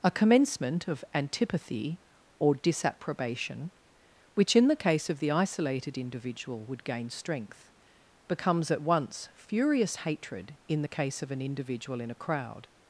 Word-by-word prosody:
A 185 - +7
commencement 215 - +5
of 160 -7 -4
antipathy 145 - -2 0.4
or 145 -2 +5
disapprobation, 145 -1 -2 0.6
which 205 +2 +5
in 235 +2 +10
the 305 - +6
case 165 - +2
of 165 -5 -2
the 150 - 0
isolated 150 -5 0
individual 125 -2 -7
would 130 0 -10
gain 120 -4 -4
strength, 130 - -8 0.5
becomes 170 -2 +1
at - - +1
once 155 -5 0
furious 235 - +1
hatred 150 -1 -7
in 150 -2 0
the 150 - -2
case 140 -3 -3
of 140 - -7
an 135 - -4
individual 130 -2 -5
in 120 - -7
a 120 - -9
crowd. - - -5
150 Hz, 145 wpm, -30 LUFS, 130-175 Hz, 0.6 s, in